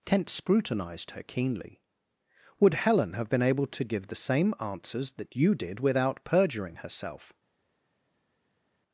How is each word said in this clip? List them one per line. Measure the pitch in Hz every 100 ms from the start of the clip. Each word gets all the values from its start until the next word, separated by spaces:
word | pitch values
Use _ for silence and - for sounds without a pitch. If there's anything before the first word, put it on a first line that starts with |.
Kent | - 196 170
scrutinized | - - 214 - 107 87 85 -
her | 92
keenly. | - 127 131 107 - - _ _ _ _ _ _ - _
"Would | 196
Helen | 139 220 214 101
have | 98 113
been | 127
able | 127 135 135
to | -
give | 117 107 95
the | 110
same | - 131 196 -
answers | 107 92 - 113 135
that | - 101 117
you | 175
did | 180 87 104
without | 135 131 131 -
perjuring | - 175 190 117 92
herself?" | 82 87 - 92 69 - _ _ _ _ _ _ _ _ _ _ _ _ _ _ _ _